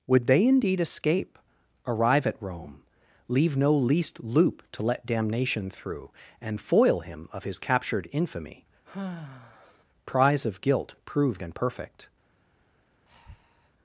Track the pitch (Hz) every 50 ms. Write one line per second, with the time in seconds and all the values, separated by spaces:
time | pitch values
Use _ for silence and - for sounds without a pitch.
0 | _ - 131 127 117 120 131 160 214 254 269 262 226 190 190 180 170 - - -
1 | - 147 165 180 - - _ - _ _ _ _ _ _ _ _ _ - 117 110
2 | 113 120 131 147 135 117 - - 107 95 87 85 78 73 69 69 _ _ _ _
3 | _ _ _ _ _ - 123 135 160 165 139 135 139 143 151 143 127 117 143 175
4 | 165 - _ - - 110 117 147 180 143 - - _ _ - - 107 113 127 -
5 | - - 117 113 110 107 110 120 131 127 - 110 95 95 - - - 95 85 71
6 | 69 - _ - - - - _ - 110 107 101 - - - 202 254 220 117 87
7 | 80 87 80 76 80 - - 98 - 107 92 - - - 127 127 - - 120 101
8 | 85 - - 147 175 - - 85 78 65 - - _ _ _ _ _ - - 196
9 | 196 185 175 165 156 139 131 127 120 120 - - - - _ _ _ _ _ _
10 | _ - - 131 131 139 147 139 - 117 95 - - 135 135 104 76 - - _
11 | _ - - 147 147 135 104 87 92 85 80 - 127 123 - - 80 - _ -
12 | - _ _ _ _ _ _ _ _ _ _ _ _ _ _ _ _ _ _ _
13 | _ _ _ - _ - - _ _ _ _ _ _ _ _ _